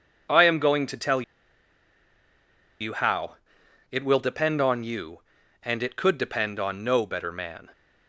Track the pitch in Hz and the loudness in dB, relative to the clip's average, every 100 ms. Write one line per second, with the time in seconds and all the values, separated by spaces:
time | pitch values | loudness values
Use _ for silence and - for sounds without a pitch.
0 | _ _ - 151 175 160 147 147 135 120 | _ _ 2 6 6 6 2 2 -2 -4
1 | - 135 123 _ _ _ _ _ _ _ | -2 -2 -2 _ _ _ _ _ _ _
2 | _ _ _ _ _ _ _ _ 110 - | _ _ _ _ _ _ _ _ -8 -2
3 | 117 92 80 - _ _ _ _ _ 131 | 0 0 -4 -12 _ _ _ _ _ -6
4 | 135 135 131 - 156 156 135 120 113 113 | 0 2 0 -2 -2 2 2 0 -4 -8
5 | 80 85 _ _ _ _ 120 117 123 - | -8 -14 _ _ _ _ -6 -4 -4 0
6 | 185 151 - 120 107 104 98 95 113 127 | 0 0 -4 -2 -4 -2 -4 -4 0 0
7 | 104 92 87 87 87 82 - _ _ _ | 0 -4 -6 -8 -10 -12 -20 _ _ _